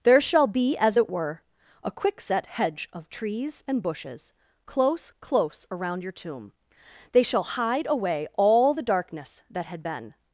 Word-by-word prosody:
There 255 +3 +9
shall 305 -1 +5
be, 255 +7 0
as 220 +1 +4
it 235 -2 +4
were, 160 -2 -5 0.4
a - - -4
quickset 400 0 0
hedge 155 -1 -3
of 170 -2 -14
trees 235 +7 -5
and 265 -5 -1
bushes, 165 -3 -6 0.3
close, 275 +4 +1
close 205 - 0
around 180 0 -5
your 190 +1 -8
tomb. 130 - -12 0.6
They 250 - +8
shall - - +3
hide 245 +5 -2
away 185 - -1
all 230 +8 +6
the 315 +1 -5
darkness 180 - -2
that 180 -5 -6
had 170 -2 -12
been. 135 -10 -8
210 Hz, 165 wpm, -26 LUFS, 170-260 Hz, 0.6 s, There